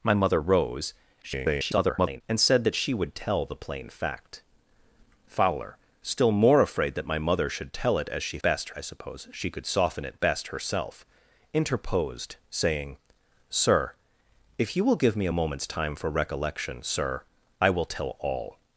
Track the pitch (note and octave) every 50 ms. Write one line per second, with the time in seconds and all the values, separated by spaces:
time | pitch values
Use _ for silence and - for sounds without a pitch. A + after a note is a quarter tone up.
0 | - A2+ G#2 G2+ G2 F2+ F#2 D#2+ D#2 F2+ F#2+ F2+ C#2+ A#1+ B1 C#2+ D2 - - _
1 | _ _ _ _ - - - C2+ C2 D#2 D2 C#2 - - - - F2 F2+ - -
2 | F#2 D#2+ C2+ - _ - A2+ A2 - - C3+ B2+ A2+ A2 F#2 - - C#3+ C3 G2+
3 | F2 D2 - - - A2+ G#2 E2+ C#2+ C#2 C#2+ - - - D2 C2+ B1 A1+ - -
4 | F2 D2+ C2 - _ _ - - _ _ _ _ _ _ _ _ _ _ _ _
5 | - _ _ _ _ _ - - G2 F#2 D#2+ C2 G#1+ G1+ - _ _ _ _ _
6 | - - - - C3 A2+ G#2 G2+ A2 B2 C#3+ C#3+ A2 - - - D#2 C#2+ C#2+ -
7 | - D2+ D#2 D#2 D#2 E2+ F2+ E2+ D2+ C#2+ - - C#2 C2+ - - - B2 G#2 D#2
8 | D2 - - D#2 - - - - - F2+ D#2 - - - - D2 C#2 - - _
9 | - C2 C2 C2+ - - - - - F2 - D#2+ - - - G2 F2+ E2 - -
10 | C#2+ C2 - _ - E2+ D2 - - - - - - - G#2+ F#2 C2 - - -
11 | - _ _ _ _ _ _ _ _ _ - D3+ D#3 - C3 A2+ - - - F#2
12 | D#2 C2+ B1 A#1+ - - - _ _ _ - - - E2+ D#2 D2 C#2+ C#2+ C2+ _
13 | _ _ _ _ _ _ _ _ _ _ - - - B2 G2+ D#2 C2 - - _
14 | _ _ _ _ _ _ _ _ _ _ _ - A#2 - - F3+ G3+ C4+ A#3+ D#3+
15 | C#3 A#2 G2 G#2 G2 F2 E2 E2+ E2 D#2 C#2+ C#2+ - - - E2 D#2 D2+ D2 -
16 | - D#2+ D2+ D#2 D2+ - C#2+ C#2 D2 D2+ - - - - B1+ B1 - - - -
17 | D2 C2+ C2 C2 - _ _ _ _ _ _ _ F#2 G2 F#2 F2 E2 - - -
18 | D2+ C2 - _ - C#2+ C2 B1+ A1 G#1 - _ _ _ _